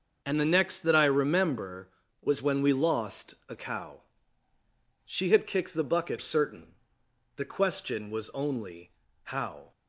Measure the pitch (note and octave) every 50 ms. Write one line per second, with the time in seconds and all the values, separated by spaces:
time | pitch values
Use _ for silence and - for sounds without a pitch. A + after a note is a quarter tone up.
0 | _ _ _ _ _ C#3 D3 D3+ D3 D#3 E3+ F#3 F#3 - - - - D#3+ D#3 D#3
1 | D3+ C#3+ C#3 C#3 C3+ C#3+ D#3+ F#3 F#3+ E3+ C3+ G#2+ G2 F#2 F#2 F#2 F#2 _ _ _
2 | _ _ _ _ - C#3 C#3+ C3 B2+ C#3+ C#3 C#3 C#3 C#3+ C#3 C3 D3 E3 D3+ B2
3 | A2 G2+ - - - - - _ _ - A#2 - - - A#2+ G#2 F2 D#2 C#2+ -
4 | _ _ _ _ _ _ _ _ _ _ _ _ _ _ _ _ _ _ _ _
5 | _ - - - F#2+ F2 G#3+ G#3 - - - - - - - - D3 B2+ E3+ E3+
6 | E3+ - - - - - - D#3 D3 - G#2+ E2+ - - - _ _ _ _ _
7 | _ _ _ _ _ _ _ - C#3 - - - G3 F#3 - - - - B2 G#2+
8 | G#2+ G#2 G#2+ A2 G#2+ - - C#3 C#3+ D3 C3+ A#2+ G#2+ F#2+ E2+ E2+ F2 _ _ _
9 | _ _ _ _ _ - C3 C3+ B2 G2+ D#2+ C#2+ C#2 D2+ _ _ _